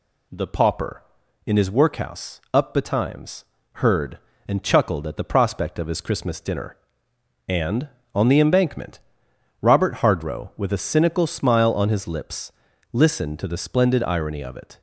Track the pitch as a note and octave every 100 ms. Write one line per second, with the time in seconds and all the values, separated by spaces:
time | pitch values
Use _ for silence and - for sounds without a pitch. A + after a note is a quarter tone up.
0 | _ _ _ F#2 F#2+ - A2+ - C#2+ -
1 | _ _ _ _ - G#2 F#2+ G#2+ D#3 -
2 | - - - - _ C3+ - C#3+ - C3
3 | F2 - - - _ _ _ - B2 F2+
4 | C#2 - _ _ - G2 - D#3+ - D#2
5 | D#2 D2+ F2 C3+ A#2 - D#2+ - D#2+ E2
6 | - G#2 F2+ E2 - E2 G1+ - _ _
7 | _ _ _ _ - F2+ D#2+ A2 D3 _
8 | _ G2 A#2 C#3+ D3+ F3+ F3 - - -
9 | _ _ _ _ _ _ A2 C#3+ D3 G#2
10 | A#2 F#2 D#2 A#1 - - G2 G2 - D#3
11 | E3 F3+ E3 - C3 A#2 A2+ G2+ G#2 G#2
12 | - D#2+ - - - _ _ _ _ A#2
13 | D#3 - D2+ D2+ E2+ E2+ - B2+ B2 B2+
14 | - F2 D2+ D2+ C2 B1+ - -